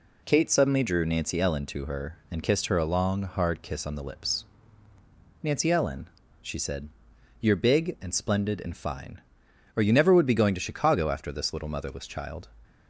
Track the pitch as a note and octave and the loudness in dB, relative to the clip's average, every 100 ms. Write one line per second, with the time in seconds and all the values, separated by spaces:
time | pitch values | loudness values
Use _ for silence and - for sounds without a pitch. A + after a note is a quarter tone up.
0 | _ _ - D3+ - - C#3 C3+ A2+ F2 | _ _ 2 2 4 4 4 4 2 2
1 | E2 E2 D#2 E2 F#2 D2+ C#2+ D2 C2+ C#2+ | 2 0 0 0 2 0 -4 -6 -6 -6
2 | C#2+ - _ E2 - G2+ - F2+ D#2+ F2+ | -6 -10 _ -4 0 0 2 0 2 2
3 | F#2 G2 F#2+ - E2+ E2+ - D2 D2+ D2 | 0 -2 -4 -2 -2 -2 -6 -8 -6 -8
4 | C#2 - - - - - - - - - | -10 -10 -6 -6 -8 -20 -20 -20 -20 -20
5 | - - - _ D3+ C#3+ D#3+ E3+ G2+ C2+ | -20 -20 -20 _ -4 0 2 2 0 -4
6 | D#2 _ _ _ - - - C#2+ D2 - | -12 _ _ _ -10 -8 -6 -8 -10 -18
7 | - - _ - G#2+ F#2+ A2+ D3+ E3 - | -20 -20 _ -2 0 2 4 2 0 -8
8 | F2+ - - G2+ G2+ G#2 - - F2 C2+ | -6 -6 -2 0 0 -4 -6 -6 -6 -6
9 | B1 - _ _ _ _ _ - G#2 B2 | -10 -16 _ _ _ _ _ 0 4 6
10 | D#3 F3+ C3+ A2 G#2 F2 - - D3+ B2+ | 8 6 6 4 4 2 -6 0 2 2
11 | D#2 C#2+ - C#2+ - D#2 D2+ D2 C#2 C#2+ | 0 -2 -6 -6 -6 -4 -6 -6 -6 -10
12 | - - D2 E2 - - - _ | -10 -10 -8 -10 -14 -20 -20 _